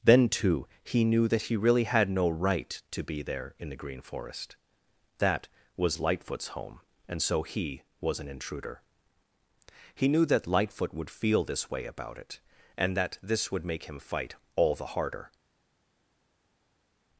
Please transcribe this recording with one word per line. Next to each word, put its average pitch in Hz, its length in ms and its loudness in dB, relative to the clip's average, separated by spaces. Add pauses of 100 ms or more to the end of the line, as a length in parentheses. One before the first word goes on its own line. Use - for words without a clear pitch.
Then, 120 260 8
too, 87 380 2 (160)
he 120 200 2
knew 113 240 4
that 110 160 0
he 120 120 -2
really 120 280 4
had 107 260 2
no 92 180 2
right 82 540 0 (100)
to - 120 -6
be 76 180 -6
there 67 380 -6
in 78 100 -8
the 67 60 -8
Green 67 260 -10
Forest. - 540 -10 (640)
That 92 280 2 (300)
was 82 220 0
Lightfoot's 80 500 -2
home 52 300 -10 (280)
and 85 140 -4
so 82 200 0
he 76 420 -6 (160)
was 80 220 -2
an 71 80 -10
intruder. 67 520 -10 (1120)
He - 140 0
knew 156 200 4
that 139 200 0
Lightfoot 92 460 0
would 78 160 -6
feel 107 340 2
this 71 260 -6
way 65 140 -6
about 58 340 -10
it - 220 -16 (380)
and 92 180 0
that 92 260 -2
this 107 300 -2
would 85 140 -4
make 82 200 -4
him 73 140 -10
fight 69 380 -6 (180)
all 78 220 4
the 71 180 -10
harder. 69 380 -4 (1900)